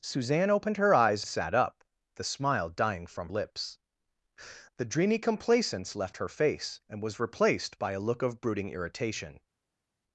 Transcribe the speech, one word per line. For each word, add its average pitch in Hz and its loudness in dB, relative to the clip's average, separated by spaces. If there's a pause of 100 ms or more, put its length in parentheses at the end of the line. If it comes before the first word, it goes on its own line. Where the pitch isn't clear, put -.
Suzanne 151 0
opened 208 2
her 202 6
eyes 107 6
sat 85 -4
up, - 2 (300)
the - -12
smile 117 -2
dying 92 -2
from 87 -10
lips. - -6 (1000)
The 127 -2
dreamy 180 2
complacence 220 0
left 95 -4
her 92 -6
face - -2
and 107 -10
was 107 -6
replaced 120 0
by 98 -4
a 98 -4
look 120 -2
of 120 -2
brooding 101 -2
irritation. 85 -6 (760)